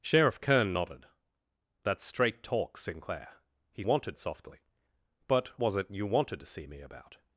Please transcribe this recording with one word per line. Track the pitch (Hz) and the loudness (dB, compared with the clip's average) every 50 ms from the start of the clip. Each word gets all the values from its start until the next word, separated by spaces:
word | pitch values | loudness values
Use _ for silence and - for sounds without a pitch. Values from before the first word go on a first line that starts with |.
Sheriff | - - - 160 156 131 - - | 0 4 6 6 6 6 2 0
Kern | - 139 139 127 113 98 90 | 2 4 6 6 6 4 2
nodded. | 90 87 - - - - _ _ _ _ _ _ _ _ _ _ _ _ _ _ _ _ | 0 -2 -2 -6 -18 -18 _ _ _ _ _ _ _ _ _ _ _ _ _ _ _ _
"That's | 101 98 - - | -2 -2 0 -4
straight | - - - 123 117 110 - - | -8 0 2 0 0 0 -4 -6
talk, | - 123 113 90 - - | -4 -2 -2 -2 -4 -8
Sinclair," | - - - 82 82 - - 90 76 - - - _ _ _ _ _ _ _ | -8 -8 -8 -8 -8 -6 -8 -8 -8 -8 -16 -20 _ _ _ _ _ _ _
he | _ - | _ -6
wanted | 95 104 139 143 - 98 - | 0 0 0 0 0 -6 -10
softly. | - - 85 76 - - 73 - _ _ _ _ _ _ _ _ _ _ _ _ _ _ | -6 -8 -8 -8 -8 -14 -20 -20 _ _ _ _ _ _ _ _ _ _ _ _ _ _
"But | - 131 127 127 - - - | 2 2 2 2 -2 -4 0
was | 120 110 98 | 0 2 2
it | 98 95 - | 0 -2 -4
you | 98 98 104 | -6 -6 -2
wanted | 101 104 139 143 - - 71 | 2 2 2 2 0 -6 -10
to | - | -10
see | - - - 76 | -12 -10 -10 -12
me | 69 71 71 | -12 -14 -14
about?" | 71 - - 73 - - - _ _ _ _ | -14 -14 -16 -18 -18 -20 -20 _ _ _ _